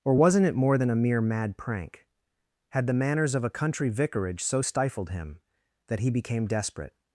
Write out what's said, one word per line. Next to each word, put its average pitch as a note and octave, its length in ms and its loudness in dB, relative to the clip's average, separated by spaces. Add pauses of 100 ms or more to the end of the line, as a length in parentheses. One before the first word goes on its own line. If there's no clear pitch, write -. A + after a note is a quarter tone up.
Or C3+ 120 4
wasn't F3+ 320 6
it E3 100 0
more C3+ 220 2
than B2+ 140 2
a A2+ 60 2
mere A#2+ 260 2
mad A2 340 -2
prank? - 500 -8 (640)
Had C3 160 -2
the B2+ 80 0
manners C#3 400 2
of B2 100 0
a A#2 60 -2
country D3+ 380 -2
vicarage G#2 560 -2
so C3 180 -2
stifled B2 520 -2
him D#2 300 -8 (460)
that A2 120 -2
he B2+ 100 0
became A#2 380 -2
desperate? G2+ 480 -6 (180)